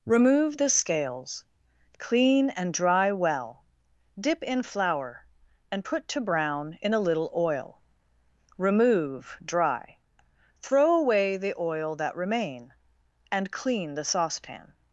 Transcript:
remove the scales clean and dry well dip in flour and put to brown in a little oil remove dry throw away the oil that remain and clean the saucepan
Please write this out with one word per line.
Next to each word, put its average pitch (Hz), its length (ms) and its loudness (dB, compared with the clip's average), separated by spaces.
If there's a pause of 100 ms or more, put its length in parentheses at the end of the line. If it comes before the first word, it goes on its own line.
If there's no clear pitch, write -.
remove 277 500 4
the 277 120 2
scales 131 760 -2 (540)
clean 262 500 4
and 180 240 -4
dry 180 380 2
well 151 520 -2 (560)
dip 294 220 0
in 254 220 -2
flour 156 640 -2 (440)
and 196 140 -4
put - 240 -4
to - 140 -4
brown 156 600 -2
in 208 100 0
a 220 80 2
little 165 340 0
oil 165 460 -2 (760)
remove 190 880 0
dry 160 540 -2 (600)
throw 294 360 4
away 202 420 2
the 196 220 -4
oil 156 340 -2
that 151 220 -4
remain 175 580 -6 (580)
and 196 200 -2
clean 196 420 -4
the 151 100 -6
saucepan 156 720 -4 (180)